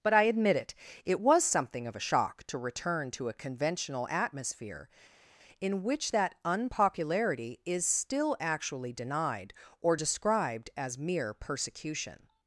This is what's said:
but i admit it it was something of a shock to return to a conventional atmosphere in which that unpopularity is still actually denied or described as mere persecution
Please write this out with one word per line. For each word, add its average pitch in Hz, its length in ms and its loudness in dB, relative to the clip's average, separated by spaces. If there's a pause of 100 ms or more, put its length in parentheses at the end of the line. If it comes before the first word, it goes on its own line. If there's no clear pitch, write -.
but 214 100 4
i 214 100 10
admit 220 320 6
it 117 180 -2 (320)
it 185 160 2
was 294 240 6
something 123 440 0
of 110 80 -6
a 104 40 -8
shock - 460 0
to - 120 -8
return 131 540 -4
to 120 180 -4
a 107 40 -4
conventional 135 760 -4
atmosphere 127 800 -6 (720)
in 190 240 -2
which 269 300 -2
that 202 340 2
unpopularity 175 1200 0
is 175 200 -2
still 294 540 0
actually 147 520 -4
denied 123 600 -4 (280)
or 165 140 4
described 156 840 0
as 127 220 -6
mere 147 360 -2
persecution - 920 -8 (180)